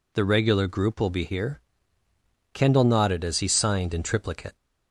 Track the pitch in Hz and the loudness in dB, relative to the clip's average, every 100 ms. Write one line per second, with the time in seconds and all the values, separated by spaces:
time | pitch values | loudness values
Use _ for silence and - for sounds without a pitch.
0 | _ - 98 107 110 101 95 95 104 - | _ -2 2 2 4 2 0 0 -2 0
1 | 101 90 82 92 117 147 _ _ _ _ | -2 -2 -4 -4 -6 -8 _ _ _ _
2 | _ _ _ _ _ - 135 135 123 113 | _ _ _ _ _ 0 2 4 4 4
3 | 104 90 85 80 98 - 110 98 90 85 | 2 0 -4 -4 -2 0 0 -2 -2 -4
4 | - 110 - 82 - _ _ _ _ | -4 -4 -4 -10 -14 _ _ _ _